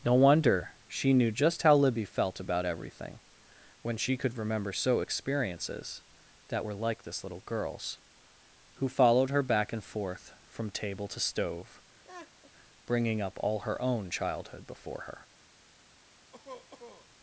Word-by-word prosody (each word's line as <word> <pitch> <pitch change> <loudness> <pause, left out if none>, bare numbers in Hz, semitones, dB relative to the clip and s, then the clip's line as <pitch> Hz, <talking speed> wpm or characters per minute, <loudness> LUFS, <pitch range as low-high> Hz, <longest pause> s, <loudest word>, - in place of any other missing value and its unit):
No 120 +1 +4
wonder 135 - +6 0.2
she 135 - +2
knew 125 -3 +5
just 155 +9 +2
how 155 -3 +9
Libby 130 -6 +3
felt 95 -1 -2
about 90 -1 -1
everything 85 -1 -7 0.7
when 115 -1 -3
she 130 +4 +1
could 125 -1 -3
remember 110 -2 -2
so 125 +5 +2
experiences 130 -11 -3 0.5
that - - -2
were 105 -1 -6
like 115 +2 -3
this 85 +1 -6
little 90 -1 -10
girl's 110 -2 -5 0.8
who 135 -1 0
followed 130 0 +5
her 140 0 +3
back 110 -5 +1
and 115 -2 -4
forth 95 -2 -7 0.2
from 110 -2 -6
table 100 0 -5
to - - -8
stove, - - -1 1.2
bringing 115 -3 +1
up 95 -1 -5
all 105 +1 0
her - - -4
own 120 -7 -1
childhood - - -5
before - - -11
her. - - -12
115 Hz, 140 wpm, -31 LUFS, 100-130 Hz, 1.2 s, how